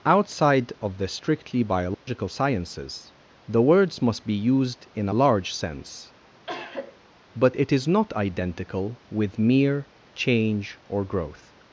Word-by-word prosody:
Outside 150 -10 +4
of 100 -3 -5
the 95 -1 -3
strictly 150 - -2
biological 100 +2 -3
sciences 90 - -4 0.4
the 115 +2 +4
words 170 +2 +5
must 115 -1 0
be 105 - -1
used 125 +4 0
in 105 -2 -3
a 100 - -2
large 110 -5 +3
sense, - - -9 1.2
but 130 -1 +4
it 140 +1 +1
is 140 +2 +1
not 210 +5 +2
identical 95 +2 -4
with 105 0 -3
mere 135 +5 +3 0.3
change 110 -5 0
or 100 0 -2
growth. 95 - -7
115 Hz, 130 wpm, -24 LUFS, 100-135 Hz, 1.2 s, words